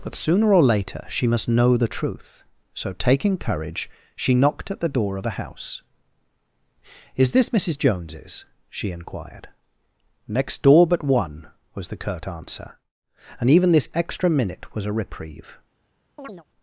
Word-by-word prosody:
But - - -8
sooner 200 +6 +4
or 180 -4 +7
later 105 -7 0
she 120 - -1
must 115 -1 +2
know 120 +1 +4
the 120 -1 +1
truth; 95 - -7 0.3
so 95 - -5
taking 140 - +1
courage 80 - -4 0.3
she 130 - +2
knocked 140 +9 +1
at - - -7
the 170 - -1
door 105 -8 -2
of 95 - -6
a - - -5
house. - - -8 1.3
"Is 130 -1 +3
this 255 -1 +4
Missus 185 - +3
Jones's?" 90 - -3 0.2
she 100 - -5
inquired. 85 -1 -13 0.8
"Next 130 +6 -1
door 155 +6 +8
but 170 -2 -1
one," 85 - -1 0.3
was - - -7
the - - -9
curt - - -7
answer. - - -6 0.6
And 120 - +3
even 175 +3 +6
this 155 -5 +5
extra 170 +2 0
minute 125 - -3
was 105 -2 -4
a 105 - -3
reprieve. 80 -8 -9
125 Hz, 150 wpm, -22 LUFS, 100-165 Hz, 1.3 s, door